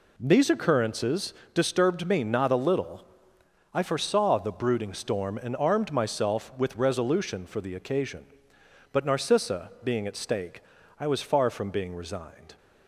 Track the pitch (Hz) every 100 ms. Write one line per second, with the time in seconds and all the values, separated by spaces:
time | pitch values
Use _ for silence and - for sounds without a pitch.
0 | _ _ 127 214 277 277 - 139 113 -
1 | 117 175 - - - - 165 - 180 175
2 | 175 196 107 120 135 127 135 175 87 -
3 | - _ _ _ _ _ _ 156 180 160
4 | - 208 202 117 101 95 120 120 104 92
5 | - 104 98 104 120 131 147 214 214 139
6 | 110 - 104 110 - 127 131 107 131 127
7 | 120 175 185 95 87 110 95 92 - 135
8 | 135 82 69 - _ _ - - _ 143
9 | 139 135 - 233 - 90 82 - 120 117
10 | 101 - - 110 87 - - - - -
11 | 147 135 - 147 123 - 101 101 90 87
12 | 85 98 78 - 80 - _ _